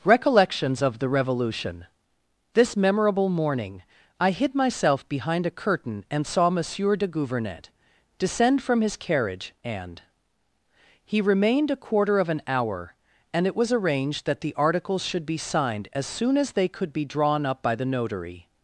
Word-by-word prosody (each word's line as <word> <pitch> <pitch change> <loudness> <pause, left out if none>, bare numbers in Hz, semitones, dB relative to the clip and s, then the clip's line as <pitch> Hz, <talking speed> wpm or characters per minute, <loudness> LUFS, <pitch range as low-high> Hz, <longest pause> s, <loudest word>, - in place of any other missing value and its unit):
RECOLLECTIONS 195 - +5
OF 135 -5 +1
THE 130 +2 -2
REVOLUTION 125 -10 -1 0.7
This 235 +1 +5
memorable 195 0 +3
morning 130 - -2 0.3
I 185 +2 +4
hid 265 +9 -1
myself 230 - +2
behind 165 +5 -2
a - - +1
curtain 125 - -3
and 150 0 -2
saw 175 -2 +3
Monsieur 195 +4 0
de 205 - -1
Gouvernet 125 - -5 0.5
descend 240 +8 +3
from 245 -1 +2
his 215 -2 0
carriage 100 - -2
and. 90 -7 -9 1.0
He 210 +1 0
remained 215 +9 +3
a 280 - +1
quarter 205 -3 +1
of 185 -3 +1
an 155 -3 -2
hour, 110 - -2 0.4
and 170 +2 +2
it 190 - -1
was 235 +2 +1
arranged 145 - 0
that 145 -2 -2
the 155 -3 -5
articles 170 +5 0
should 175 -5 -3
be 160 0 -3
signed 120 - -2
as 140 -1 -4
soon 255 - 0
as 285 -3 0
they 190 -3 +1
could 190 -7 -6
be 155 - -2
drawn 150 +1 0
up 130 -1 -3
by 115 -1 +1
the 130 - -4
notary. 95 -9 -5
160 Hz, 165 wpm, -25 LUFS, 130-200 Hz, 1.0 s, RECOLLECTIONS